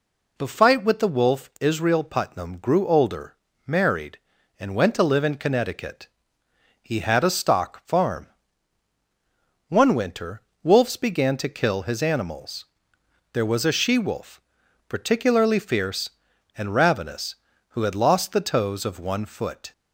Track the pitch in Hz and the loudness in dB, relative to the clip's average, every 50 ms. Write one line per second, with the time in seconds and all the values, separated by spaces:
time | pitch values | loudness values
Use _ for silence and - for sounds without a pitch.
0 | _ _ _ _ _ _ _ _ 139 131 - - 214 240 269 262 196 220 214 - | _ _ _ _ _ _ _ _ -8 -8 2 4 6 6 6 4 2 0 2 2
1 | 220 196 147 123 123 123 139 135 - - _ - 135 147 160 156 165 170 170 160 | 0 -2 2 2 2 2 2 0 -4 -20 _ -2 -2 -2 0 0 0 0 0 0
2 | 151 156 - 127 104 - - 90 87 85 92 87 - 117 143 190 196 - 170 151 | -2 -2 -4 -4 -4 -4 -8 -12 -10 -10 -12 -8 -2 0 0 0 2 4 4 4
3 | 131 101 90 76 71 - _ _ _ _ _ _ _ 131 147 180 196 156 98 80 | 4 2 -2 -8 -12 -16 _ _ _ _ _ _ _ -4 -2 0 0 0 0 -2
4 | 76 73 - _ _ _ _ _ _ _ _ _ 101 98 98 107 151 220 - - | -6 -12 -16 _ _ _ _ _ _ _ _ _ -10 -6 0 2 2 2 2 0
5 | 190 151 135 143 143 151 147 143 - 147 135 123 113 92 87 - - - - _ | 2 2 2 0 0 -2 -4 -4 -4 -2 -2 -2 -2 -4 -8 -10 -12 -14 -14 _
6 | - _ _ _ _ _ _ _ _ _ _ _ _ _ _ _ _ - 117 107 | -20 _ _ _ _ _ _ _ _ _ _ _ _ _ _ _ _ -6 -6 -4
7 | - 110 110 123 170 185 180 - - - 117 92 87 - - - _ - - 180 | 0 2 2 2 2 2 0 0 2 2 2 2 2 -4 -8 -20 _ -2 0 0
8 | 180 127 87 - - _ _ _ _ _ _ _ _ _ _ _ _ _ _ _ | 0 0 -4 -8 -12 _ _ _ _ _ _ _ _ _ _ _ _ _ _ _
9 | _ _ _ _ _ _ _ _ _ _ _ _ _ _ 160 208 269 277 185 120 | _ _ _ _ _ _ _ _ _ _ _ _ _ _ 4 4 6 6 4 2
10 | 98 90 - - 85 82 101 - _ _ _ _ _ 147 190 233 254 - - - | -2 -4 -8 -10 -12 -12 -12 -14 _ _ _ _ _ 6 6 6 6 4 -2 -4
11 | - 233 175 - 135 135 139 135 - 143 - - - 113 95 98 90 113 120 110 | -4 -2 0 0 0 0 0 -2 -4 -8 -4 -2 0 0 0 -2 -4 -4 -4 -2
12 | 151 160 160 131 98 82 78 67 67 - - - - _ _ _ _ _ _ _ | -2 -2 -2 -2 -4 -6 -8 -12 -12 -14 -16 -16 -16 _ _ _ _ _ _ _
13 | _ _ _ _ _ _ - 120 113 107 117 113 117 160 151 - - - 247 247 | _ _ _ _ _ _ -4 -4 0 0 0 0 0 0 0 0 0 2 0 0
14 | 202 123 85 - - - - _ _ _ _ _ _ _ _ _ _ _ - - | 0 -2 -6 -6 -10 -18 -20 _ _ _ _ _ _ _ _ _ _ _ -10 -8
15 | - - - 226 - 247 233 226 220 220 220 202 - - 127 104 95 95 95 - | -2 -2 -2 0 2 0 2 2 2 2 0 -2 -2 -2 -2 -2 -2 -4 -6 -6
16 | - - _ _ _ _ _ _ _ _ _ - 104 101 98 123 156 175 151 101 | -8 -8 _ _ _ _ _ _ _ _ _ -8 -8 -2 0 2 2 2 2 -2
17 | 82 76 71 - - - - _ _ _ _ _ _ _ _ 117 110 104 92 101 | -6 -12 -10 -10 -10 -12 -12 _ _ _ _ _ _ _ _ -4 -4 -2 0 2
18 | 113 143 175 180 - - - 208 - - - 127 104 101 101 98 - 113 92 - | 2 2 2 2 -2 -4 -4 -6 -4 -2 -2 -2 -2 -2 -6 -6 -8 -8 -8 -8
19 | 85 92 95 101 107 - - - 113 87 69 _ - - _ _ _ _ | -8 -6 -6 -6 -6 -10 -8 -8 -8 -8 -8 _ -18 -20 _ _ _ _